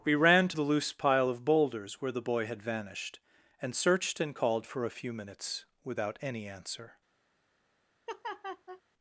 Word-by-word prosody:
We 150 - +4
ran 175 +4 +9
to 175 -3 -6
the 155 - -1
loose 150 0 +2
pile 135 -3 +4
of 120 -1 -3
boulders 125 -9 +2
where 130 -2 -3
the 125 -1 -4
boy 120 -2 -1
had 115 -2 -8
vanished, 110 -5 -6 0.4
and 125 -2 -5
searched 185 0 +3
and 150 -5 -2
called 115 -2 0
for 130 - -5
a 115 - -4
few 125 -2 -7
minutes 100 -4 -6 0.2
without 110 -4 -4
any 115 -8 -6
answer. 100 +5 -9
125 Hz, 160 wpm, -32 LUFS, 110-150 Hz, 0.4 s, ran